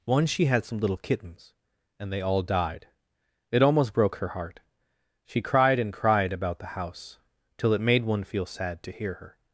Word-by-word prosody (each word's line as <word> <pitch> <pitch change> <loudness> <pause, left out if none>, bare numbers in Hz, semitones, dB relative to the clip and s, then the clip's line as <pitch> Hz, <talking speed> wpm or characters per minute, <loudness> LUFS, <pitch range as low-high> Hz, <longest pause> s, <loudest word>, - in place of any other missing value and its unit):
Once 140 +6 +3
she 175 +4 +2
had 125 -6 +2
some 115 - -6
little 100 -3 0
kittens 90 -1 -6 0.5
and 100 -1 -8
they 100 0 -3
all 95 0 +1
died. 90 -1 -2 0.6
It 120 +2 +4
almost 140 -5 +5
broke 105 -3 +3
her 95 - -5
heart. 90 -4 -9 0.6
She - - -3
cried 130 0 +5
and 110 -5 -2
cried 105 -4 +3
about 90 -2 -4
the - - -12
house - - -10 0.4
till 115 -2 +2
it 105 - 0
made 120 +1 +4
one 105 -2 -1
feel 95 -1 -4
sad 90 -1 -7
to - - -10
hear - - -6
her. - - -20
105 Hz, 195 wpm, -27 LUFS, 95-120 Hz, 0.6 s, almost